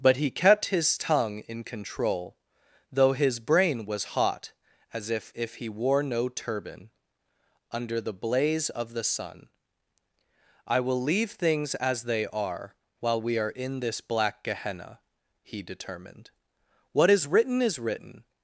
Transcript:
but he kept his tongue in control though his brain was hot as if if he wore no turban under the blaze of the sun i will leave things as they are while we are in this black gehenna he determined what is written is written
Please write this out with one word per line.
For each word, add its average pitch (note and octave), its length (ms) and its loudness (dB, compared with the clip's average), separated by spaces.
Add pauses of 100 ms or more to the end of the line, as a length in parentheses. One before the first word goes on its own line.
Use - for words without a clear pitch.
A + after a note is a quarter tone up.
but C3 160 6
he C#3 140 0
kept G#3 340 6
his E3+ 320 0
tongue A2 500 0
in A#2 160 -8
control G#2 720 -4 (560)
though C3+ 220 6
his C3 260 0
brain C#3+ 460 2
was G#2 300 -6
hot - 380 0 (400)
as A2 160 -6
if A2 260 -4
if A#2 200 -4
he A#2 140 -6
wore B2+ 340 2
no B2+ 240 0
turban G2 640 -8 (840)
under A#2 300 -2
the G#2 120 -4
blaze C3+ 560 0
of A#2 240 -6
the A#2 100 -4
sun F2+ 440 -6 (1160)
i B2 140 2
will B2+ 220 2
leave G3 300 0
things D3+ 440 0
as B2+ 320 -2
they A2+ 220 0
are G2 480 -4 (260)
while A#2 200 0
we A#2 160 0
are G#2+ 140 0
in C3 300 -6
this A#2 180 -4
black A2 420 0
gehenna G2+ 600 -8 (420)
he G#2 180 -10
determined F#2 680 -14 (640)
what D#3+ 160 6
is F#3 180 6
written A#3+ 340 2
is A3+ 160 0
written A2 460 -6 (200)